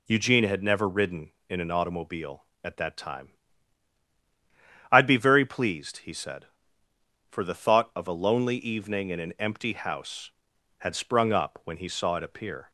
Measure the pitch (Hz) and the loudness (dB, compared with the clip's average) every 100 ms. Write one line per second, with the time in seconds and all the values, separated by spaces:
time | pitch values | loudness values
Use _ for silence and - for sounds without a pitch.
0 | - 110 120 123 104 98 101 101 104 95 | 2 0 4 4 4 0 2 2 2 0
1 | 98 85 78 _ _ 90 85 87 85 85 | 0 -2 -12 _ _ -6 -2 -2 -2 -4
2 | 80 85 76 69 _ _ 87 - 80 - | -8 -8 -10 -12 _ _ -12 -6 -8 -8
3 | 80 67 69 _ _ _ _ _ _ _ | -12 -12 -14 _ _ _ _ _ _ _
4 | _ _ _ _ _ _ _ - - 127 | _ _ _ _ _ _ _ -20 6 6
5 | 135 127 135 139 135 - 120 80 - - | 6 4 6 6 4 -2 -2 -4 -10 -14
6 | - 78 - 69 _ _ _ _ _ _ | -12 -10 -10 -12 _ _ _ _ _ _
7 | _ _ _ - 90 85 - 110 - - | _ _ _ -6 -4 -2 4 4 4 -8
8 | 90 85 98 120 123 123 117 110 101 101 | -8 -2 2 2 2 -2 -4 -8 -4 -6
9 | 95 85 82 - 107 107 117 98 92 73 | -4 -6 -8 -6 -6 -4 -8 -6 -6 -8
10 | - - - _ _ _ _ _ 90 - | -10 -14 -16 _ _ _ _ _ -8 -6
11 | - 120 113 101 73 - - 80 90 - | 2 4 4 2 0 -8 -14 -10 -8 -4
12 | 92 87 78 - 107 67 - | -2 -2 -6 -10 -10 -10 -14